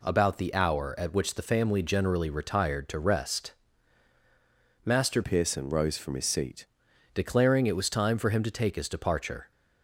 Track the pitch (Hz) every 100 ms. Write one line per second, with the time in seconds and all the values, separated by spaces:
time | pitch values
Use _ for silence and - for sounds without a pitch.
0 | 90 90 101 - 90 95 90 73 69 67
1 | 85 95 - - - 113 113 101 82 98
2 | 95 90 80 73 - 101 85 71 69 78
3 | 85 90 65 - - _ _ _ _ _
4 | _ _ _ _ _ _ _ _ - 123
5 | 131 123 - 90 85 - 67 78 78 -
6 | - 67 - - 65 - - _ _ _
7 | _ - - 123 127 135 120 90 - 117
8 | 107 113 110 110 113 - 110 82 - -
9 | 95 80 - - - _ _ _